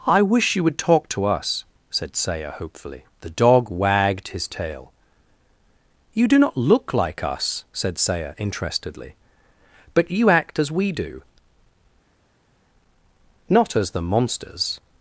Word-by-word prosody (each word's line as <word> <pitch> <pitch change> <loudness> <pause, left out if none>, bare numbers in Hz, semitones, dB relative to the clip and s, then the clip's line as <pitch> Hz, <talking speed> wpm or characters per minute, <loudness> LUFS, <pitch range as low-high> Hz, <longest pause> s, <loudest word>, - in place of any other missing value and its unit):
"I 195 - +6
wish 220 +2 +3
you 185 - 0
would 165 -2 +1
talk 165 -4 +3
to 100 - -2
us," 100 -6 -1 0.2
said - - -4
Saya 80 -3 -3
hopefully. - - -13 0.2
The - - -12
dog 120 +6 +5
wagged 100 +1 +1
his 90 -1 -5
tail. 75 -9 -9 1.2
"You 235 +2 +3
do 280 - +6
not 285 0 +4
look 125 - +2
like - - -2
us," 65 - -3
said - - -4
Saya 80 -6 -1
interestedly, 100 -3 -6 0.8
"but 170 +1 +2
you 215 +3 +3
act 165 -4 +3
as 150 0 0
we 190 +4 -1
do. 105 - -8 2.2
Not 225 +4 +3
as 100 -4 0
the 90 - -5
monsters!" 110 +8 -2
120 Hz, 135 wpm, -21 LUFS, -, 2.2 s, I